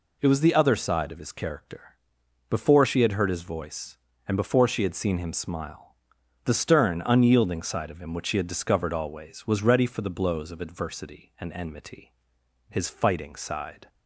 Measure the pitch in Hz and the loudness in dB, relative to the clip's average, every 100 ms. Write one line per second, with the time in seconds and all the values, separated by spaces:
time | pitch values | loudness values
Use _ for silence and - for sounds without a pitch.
0 | _ _ 139 135 165 156 143 107 - 85 | _ _ 2 4 4 4 4 2 0 -2
1 | 73 78 85 - 82 73 _ - - _ | -2 -8 -14 -8 -8 -8 _ -18 -18 _
2 | _ _ _ _ _ 113 - 147 131 135 | _ _ _ _ _ -2 6 6 6 4
3 | 117 98 95 87 87 80 76 - - _ | 2 2 0 -2 -6 -10 -10 -14 -16 _
4 | _ _ - 98 95 131 123 - 98 87 | _ _ -4 -4 2 4 4 2 -2 -2
5 | 104 90 85 - - 82 76 73 _ _ | -2 -2 -4 -8 -8 -8 -10 -14 _ _
6 | _ _ _ _ - 120 - 160 107 85 | _ _ _ _ -2 -2 4 4 4 0
7 | 117 123 120 123 98 82 - 85 78 85 | 2 4 6 6 4 -2 -6 -8 -8 -10
8 | 85 82 - 101 87 90 - 98 85 82 | -8 -6 -2 -2 -2 -8 0 0 0 -4
9 | 76 78 78 - - 104 107 123 123 - | -6 -10 -16 -12 -2 2 4 4 2 -2
10 | 98 87 92 80 78 82 85 82 82 - | -6 -2 -2 -2 -6 -10 -12 -8 -8 -8
11 | 78 76 _ _ 87 87 85 73 - - | -14 -16 _ _ -12 -8 -10 -12 -16 -20
12 | _ _ _ _ _ _ _ 101 87 - | _ _ _ _ _ _ _ -6 -6 0
13 | 110 87 73 - - 76 73 - - _ | 0 0 -6 -14 -8 -8 -8 -14 -20 _